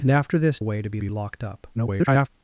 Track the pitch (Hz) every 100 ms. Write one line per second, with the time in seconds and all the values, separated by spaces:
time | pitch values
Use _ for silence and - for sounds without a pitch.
0 | 131 143 143 170 156 139 107 107 104 107
1 | 101 104 104 - 110 92 - 117 117 98
2 | - 135 139 _